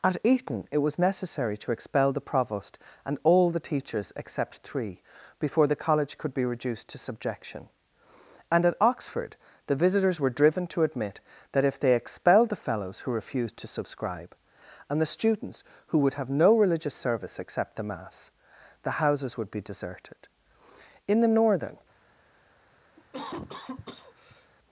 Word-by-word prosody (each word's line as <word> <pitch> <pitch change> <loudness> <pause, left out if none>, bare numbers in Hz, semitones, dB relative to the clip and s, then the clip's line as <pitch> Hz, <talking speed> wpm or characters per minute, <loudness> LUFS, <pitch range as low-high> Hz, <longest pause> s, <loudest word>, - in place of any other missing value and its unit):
At 185 -1 +3
Eton 225 - +2
it 150 - +1
was 150 +1 0
necessary 175 - 0
to 115 - -4
expel 135 +3 +1
the - - -4
provost 115 -7 -2 0.3
and 140 0 -3
all 175 +3 +6
the 170 0 -2
teachers 130 - -4
except - - -6
three 100 -5 -6 0.4
before 150 0 +3
the 150 - +1
college 150 -2 +1
could 150 -4 -6
be 130 -2 0
reduced 120 -1 -4
to - - -8
subjection, - - -7 0.8
and 170 +1 +4
at 175 - +3
Oxford 235 +4 +1 0.3
the 140 - +1
visitors 185 +2 +3
were 135 -3 +2
driven 150 +7 +4
to 165 -1 0
admit, 110 -9 -3 0.3
that 135 0 +3
if 140 - 0
they 130 -3 +5
expelled 185 - +5
the 210 -5 -6
fellows 100 -4 -4
who 130 - -4
refused 115 0 -4
to - - -7
subscribe, - - -6 0.5
and 150 +2 0
the 155 -1 +2
students 225 -2 -1 0.2
who 160 - +2
would 140 -1 +3
have 135 -2 -6
no 165 +11 +7
religious 170 -8 +2
service 120 -3 -3
except - - -5
the - - -5
Mass, - - -9 0.5
the - - -2
houses 145 -4 +1
would 110 -4 -6
be 105 - -6
deserted. - - -11 0.8
In 210 +3 +4
the 230 - +5
northern 225 -2 +3
145 Hz, 150 wpm, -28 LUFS, 125-180 Hz, 0.8 s, no